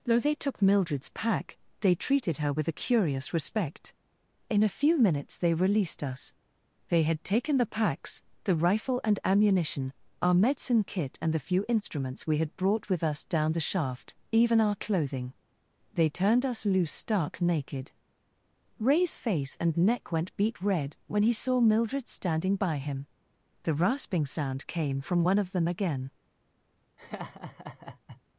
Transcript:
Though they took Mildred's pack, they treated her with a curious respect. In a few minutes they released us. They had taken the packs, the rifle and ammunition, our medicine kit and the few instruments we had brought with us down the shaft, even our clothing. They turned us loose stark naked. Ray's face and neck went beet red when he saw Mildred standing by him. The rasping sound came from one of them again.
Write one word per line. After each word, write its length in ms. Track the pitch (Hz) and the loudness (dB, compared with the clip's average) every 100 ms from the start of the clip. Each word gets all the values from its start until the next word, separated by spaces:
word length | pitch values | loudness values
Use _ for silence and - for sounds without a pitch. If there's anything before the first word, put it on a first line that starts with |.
Though 140 | - 233 | 2 2
they 140 | 285 | 2
took 300 | 302 277 - | -2 -4 2
Mildred's 460 | 190 202 180 139 - | 4 4 2 -4 -6
pack, 480 | - 226 175 - - - _ | -4 0 -2 -4 -16 -20 _
they 120 | 190 | 2
treated 440 | 175 - 277 - 151 | 2 2 0 0 -2
her 140 | 147 | -2
with 160 | 143 151 | 0 -2
a 60 | |
curious 640 | - - 240 170 135 - | -4 0 2 2 0 -2
respect. 580 | 190 - - 151 - - _ _ _ _ _ _ | -2 -2 -2 -4 -6 -18 _ _ _ _ _ _
In 140 | 208 | 2
a 120 | 214 | 2
few 220 | - 294 330 | 2 2 4
minutes 400 | 214 147 - - | 4 2 -4 -2
they 160 | 170 | 0
released 480 | 165 190 214 190 - | 2 2 2 0 -4
us. 320 | 139 131 - _ _ _ _ _ _ | -6 -6 -10 _ _ _ _ _ _
They 140 | 170 | 2
had 200 | 156 160 | 2 -2
taken 340 | - 208 - 277 | 0 -2 0 0
the 100 | 233 | 0
packs, 560 | 214 202 139 - - _ - | 0 0 0 -6 -10 _ -8
the 100 | - | -2
rifle 440 | 165 170 214 - 247 | 2 2 0 -2 -2
and 160 | - 208 | 0 0
ammunition, 680 | 180 202 208 190 165 139 131 - - _ | 2 2 4 2 0 -2 -6 -8 -20 _
our 140 | 180 | 2
medicine 500 | 180 226 285 - 233 | 4 4 0 0 0
kit 360 | 202 190 139 - | 0 -4 -4 -2
and 120 | 170 | -2
the 120 | 156 | -2
few 200 | - 180 - | 0 -2 0
instruments 560 | 226 - 143 131 131 | -2 -2 -4 -4 -6
we 140 | - 151 | -2 0
had 180 | 160 - | -2 -2
brought 320 | 190 214 - | 0 0 0
with 140 | 180 | 0
us 220 | 160 147 | 0 -2
down 260 | - 160 156 | -2 0 0
the 80 | 160 | 0
shaft, 560 | - 185 135 123 - - _ | -2 -2 -2 -4 -14 -20 _
even 280 | 226 233 226 | 2 4 4
our 160 | 214 | 2
clothing. 580 | 208 - 190 143 131 127 - _ _ _ _ _ | -2 -2 0 0 -4 -6 -12 _ _ _ _ _
They 160 | - 160 | 0 0
turned 380 | - 190 240 262 | 2 2 2 0
us 180 | 233 | -2
loose 260 | 208 190 165 | 0 2 0
stark 480 | - - 208 151 - | -2 -2 -2 -2 0
naked. 520 | 175 165 - 135 131 _ _ _ _ _ _ _ _ _ | 0 0 -2 -8 -8 _ _ _ _ _ _ _ _ _
Ray's 380 | 220 311 359 - | 0 2 0 -2
face 380 | 240 165 135 - | -2 -2 -2 -2
and 180 | 170 160 | -2 2
neck 340 | 185 240 - | 2 0 -2
went 240 | 160 180 | -4 -4
beet 240 | - 214 - | -2 -2 -2
red 360 | 196 180 143 - | -2 -2 -2 -10
when 160 | _ 208 | _ 0
he 120 | 214 | 2
saw 280 | 226 - 254 | 0 0 2
Mildred 460 | 226 214 226 277 - | 4 4 0 -4 -6
standing 480 | - 180 160 185 | -4 -2 0 0
by 220 | 196 180 147 | 0 -2 -2
him. 280 | 139 139 143 _ _ _ _ _ | -4 -6 -8 _ _ _ _ _
The 120 | - | -4
rasping 500 | 147 180 277 - 175 | 0 0 0 -2 -2
sound 400 | 143 - 139 131 | 0 -2 -4 -4
came 340 | - 175 147 135 | -6 -4 -2 -2
from 260 | - 175 | -2 0
one 160 | 170 196 | 2 0
of 120 | 185 | 0
them 160 | 185 165 | -2 -2
again. 460 | 175 185 135 131 _ _ _ _ _ _ _ _ _ - 196 - - - - - - 151 - - - _ | -2 -2 -2 -6 _ _ _ _ _ _ _ _ _ -14 -12 -12 -12 -16 -14 -18 -16 -18 -18 -20 -20 _